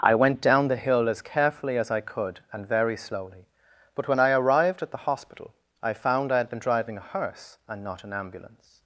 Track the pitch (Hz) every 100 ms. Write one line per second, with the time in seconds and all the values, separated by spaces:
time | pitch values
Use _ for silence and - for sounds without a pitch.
0 | - 113 131 131 127 135 143 120 127 123
1 | 117 104 - 151 147 147 135 123 110 110
2 | 107 - 95 87 _ 110 101 113 113 107
3 | - 98 95 95 90 _ _ _ _ -
4 | 139 131 131 135 127 143 175 185 156 -
5 | - 135 - - - _ _ _ 113 107
6 | 127 131 139 127 117 117 127 117 117 104
7 | - - 123 - - - - 151 202 -
8 | 101 98 95 92 90 113 _ _